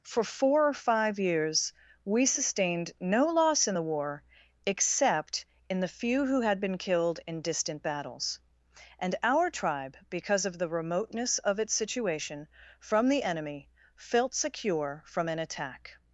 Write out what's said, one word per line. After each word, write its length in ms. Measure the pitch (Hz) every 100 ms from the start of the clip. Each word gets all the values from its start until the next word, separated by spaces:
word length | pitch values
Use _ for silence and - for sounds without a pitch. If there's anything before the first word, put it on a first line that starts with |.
For 200 | - 240
four 440 | 202 - 269 294 294
or 60 |
five 460 | 277 - 220 214 202
years 520 | 185 165 156 156 - _ - _
we 220 | 196 226
sustained 680 | 262 - 269 - 180 170 170 -
no 280 | 185 214 311
loss 400 | 330 320 294 220
in 80 |
the 80 | 180
war, 420 | 160 151 143 147 _ - _ _ -
except 800 | 196 - - 262 160 - - - _ _
in 140 | 185
the 100 | 185
few 340 | - 240 254 269
who 140 | 269
had 220 | 226 196
been 160 | 196 185
killed 420 | - 175 170 160 -
in 140 | 165
distant 400 | 165 156 - 151
battles; 580 | 160 147 139 120 - - _ _ _ - - -
and 160 | 185 -
our 280 | 226 285 349
tribe, 480 | - 175 143 135 - -
because 360 | 180 - 202 190
of 120 | 175
the 120 | 170
remoteness 680 | 165 165 175 226 220 247 -
of 200 | - 202
its 140 | 220
situation, 760 | - 214 254 208 156 - 147 151 - - -
from 300 | - 214 254
the 140 | 285
enemy, 440 | 196 160 151 143 - _ _ _
felt 360 | - 233 254
secure 680 | - 302 - 220 160 143 147 -
from 220 | - 165
an 120 | 160
attack. 580 | 160 - 139 - - - _